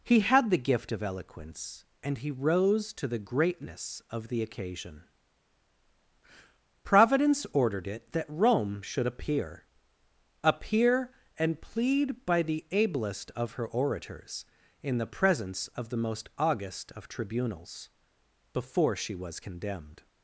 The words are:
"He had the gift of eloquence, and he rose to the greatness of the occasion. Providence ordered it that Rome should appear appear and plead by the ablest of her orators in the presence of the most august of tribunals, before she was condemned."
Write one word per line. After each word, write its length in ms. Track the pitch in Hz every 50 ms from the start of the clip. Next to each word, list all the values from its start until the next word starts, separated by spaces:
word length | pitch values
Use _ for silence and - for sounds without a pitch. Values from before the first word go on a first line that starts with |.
| _
"He 180 | - 240 226
had 280 | 196 - 254 269 254 214
the 80 | 190
gift 340 | 143 120 - 127 113 - -
of 120 | 117 92 104
eloquence, 800 | 98 95 95 87 - - 82 78 80 78 - - - - - _ _ _ _
and 180 | - 143 143 117
he 120 | 123 147
rose 600 | 135 127 135 151 165 180 190 196 208 220 208 - -
to 140 | - -
the 120 | 120 117 113
greatness 800 | 101 - 120 135 160 180 - - 139 90 80 - - - - - _ _
of 200 | - 117 113 113
the 120 | 123 117
occasion. 640 | 110 107 - - 95 90 92 - - 87 76 76 82 _ _ _ _ _ _ _ _ _ _ _ _ _ _ _ _ _ _ _ _ _ _ _ _ - - - - _ _ _ _ _ _ _ _
Providence 640 | - 202 196 226 220 269 269 294 294 285 - - -
ordered 360 | - 147 127 113 98 98 85
it 260 | 98 104 113 _ _ -
that 160 | 165 - -
Rome 520 | 151 156 202 247 226 139 107 101 101 101
should 240 | 101 - - 139 120
appear 600 | 123 123 - - - 147 135 92 78 82 - _ _ _ _ _ _ _ _ _ _ _ _ _ _ _ _
appear 720 | - 156 - - - - 214 220 240 240 247 262 254 254 _ _ _ _ _
and 240 | - 160 160 165 -
plead 640 | - - - 226 240 262 277 277 294 247 233 - _
by 160 | - 175 175
the 240 | 165 156 160 156 - _
ablest 580 | 185 202 220 208 165 135 110 101 95 - - -
of 220 | - 120 120 113 -
her 140 | - 117
orators 760 | - - 120 139 143 110 85 - - 87 78 - - - - - _ _ _ _ _ _ _
in 160 | - 143 127
the 100 | 120 113
presence 600 | - - - 190 190 175 123 104 92 92 - - -
of 200 | _ - 117 113
the 80 | 123
most 320 | 113 117 113 110 - - - _
august 540 | - 147 165 147 101 98 95 - - - -
of 160 | - 107 -
tribunals, 800 | - - - 110 98 110 120 127 117 95 80 82 - - - - - _ _ _ _ _ _ _ _ _ _ _ _ _
before 420 | 160 165 - - 185 160 127 101
she 200 | - - - 101
was 240 | 87 90 85 82
condemned." 680 | - - 104 90 87 104 104 98 90 76 73 78 - _ _ _ _